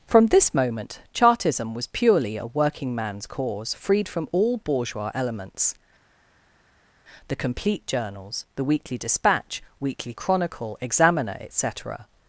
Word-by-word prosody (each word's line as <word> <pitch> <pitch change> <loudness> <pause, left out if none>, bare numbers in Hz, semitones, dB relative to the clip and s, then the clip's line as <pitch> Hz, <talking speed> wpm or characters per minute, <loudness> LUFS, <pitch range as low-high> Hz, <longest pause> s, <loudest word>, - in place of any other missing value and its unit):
From 225 -1 +8
this 380 +10 +6
moment 120 -7 -1
Chartism 165 - +4
was 120 +1 -5
purely 135 - +3
a 110 +2 -6
working 145 0 -1
man's 105 -3 -5
cause 115 -4 -4
freed 200 0 +1
from 165 -3 -4
all 220 +7 +2
bourgeois 120 - -3
elements. 115 -7 -1 1.5
The - - -3
"Complete" 185 +11 -3
journals, 105 -4 -5
the 135 - -2
Weekly 145 -3 -1
Dispatch, - - +1 0.2
Weekly 130 -3 -5
Chronicle, 170 - -2
Examiner, 135 - +3
et - - -14
cetera. - - -3
130 Hz, 125 wpm, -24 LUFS, 115-170 Hz, 1.5 s, From